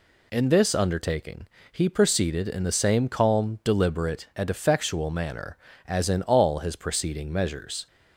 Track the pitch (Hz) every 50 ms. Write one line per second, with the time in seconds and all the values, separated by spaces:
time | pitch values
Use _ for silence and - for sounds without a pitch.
0 | _ _ _ _ _ _ 107 120 127 131 156 190 214 - - - 101 90 85 85
1 | - - 80 78 - - - - 90 _ _ - - - _ - 175 185 - -
2 | 208 - - - 95 82 78 85 95 - - 95 90 87 - - - 101 107 117
3 | 131 127 - - 113 110 110 107 107 107 110 107 _ 113 107 98 92 90 80 80
4 | 82 80 78 - - _ _ - 98 87 95 - - 151 151 151 - - - 82
5 | 78 78 80 85 85 78 62 57 50 - - _ _ - - - _ - 90 90
6 | 87 90 92 92 - - 123 127 101 80 73 71 80 85 80 _ - 80 - -
7 | - 80 76 73 73 73 80 95 95 80 76 71 - - - - - _ _ _
8 | _ _ _